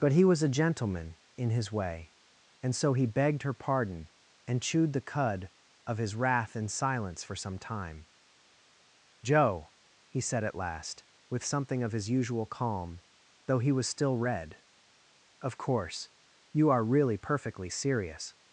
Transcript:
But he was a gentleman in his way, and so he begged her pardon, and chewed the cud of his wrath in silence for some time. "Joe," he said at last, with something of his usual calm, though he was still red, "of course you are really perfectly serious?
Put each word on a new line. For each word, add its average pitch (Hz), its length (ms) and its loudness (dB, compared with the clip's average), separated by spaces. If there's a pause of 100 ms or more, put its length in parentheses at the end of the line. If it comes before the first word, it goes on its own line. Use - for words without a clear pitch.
But 143 120 4
he 180 120 8
was 175 160 6
a 151 80 4
gentleman 117 640 0 (220)
in 120 140 0
his 113 200 0
way, 87 420 -4 (500)
and 127 120 0
so 143 180 2
he 131 120 4
begged 139 380 2
her 139 100 -2
pardon, 101 540 -2 (400)
and 123 120 0
chewed 160 340 2
the 135 140 -4
cud 104 420 -2 (360)
of 113 140 -2
his 104 160 -2
wrath 120 400 0
in 107 140 -2
silence 117 540 -2
for - 140 -10
some 95 240 -8
time. 85 480 -8 (1160)
"Joe," 113 460 4 (360)
he 131 140 -4
said 117 240 -2
at - 100 -4
last, 85 480 -8 (260)
with 123 160 -4
something 139 380 -2
of 113 80 -2
his 107 180 -4
usual 120 380 0
calm, 90 540 -4 (460)
though 131 120 2
he 135 140 2
was 131 160 0
still 135 280 0
red, 110 420 -4 (840)
"of 131 160 -6
course 107 540 -2 (420)
you 151 160 4
are 120 160 4
really 123 320 4
perfectly 107 520 -4
serious? 98 680 -4 (180)